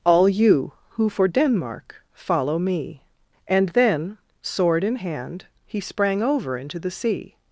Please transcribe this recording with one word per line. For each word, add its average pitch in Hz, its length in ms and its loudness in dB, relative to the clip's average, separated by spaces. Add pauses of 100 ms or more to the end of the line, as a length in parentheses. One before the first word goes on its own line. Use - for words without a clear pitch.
All 175 240 6
you 190 460 2 (160)
who 220 200 -2
for 196 180 0
Denmark 185 680 -2 (180)
follow 151 440 -2
me!" 175 460 -4 (440)
And 190 220 2
then, 202 480 0 (240)
sword 170 420 0
in 233 120 -2
hand, 160 520 -8 (200)
he 208 140 -6
sprang 202 420 -2
over 214 360 -2
into 147 200 -10
the 175 120 -6
sea. - 480 -6 (140)